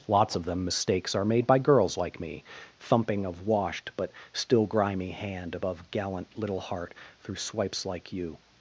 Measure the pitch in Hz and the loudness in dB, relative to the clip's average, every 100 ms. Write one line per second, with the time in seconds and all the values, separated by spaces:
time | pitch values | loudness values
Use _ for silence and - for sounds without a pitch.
0 | - 101 110 95 85 87 92 - - 95 | 4 4 4 2 -2 -2 -2 0 2 0
1 | - 104 104 117 120 135 139 135 90 - | 0 0 2 2 6 4 6 6 4 0
2 | 85 - 82 76 - - - _ - 117 | -4 -4 -8 -10 -14 -18 -20 _ 2 2
3 | 110 101 95 87 98 107 90 - - - | 4 -2 -4 -6 0 0 0 -4 -10 -6
4 | 92 - - - - 120 104 110 101 95 | -6 -8 -12 -8 4 4 4 2 2 0
5 | 92 85 101 92 90 87 98 85 87 110 | -6 -6 -8 -6 -8 -4 -4 -4 -4 -4
6 | 98 92 85 - 104 95 - 92 85 - | -2 -6 -8 -6 -4 -4 -4 -6 -8 -12
7 | - - - 95 - 107 98 - 98 90 | -20 -16 -10 -8 -6 -2 -2 -2 -6 -8
8 | - 95 85 78 _ _ | -8 -6 -6 -8 _ _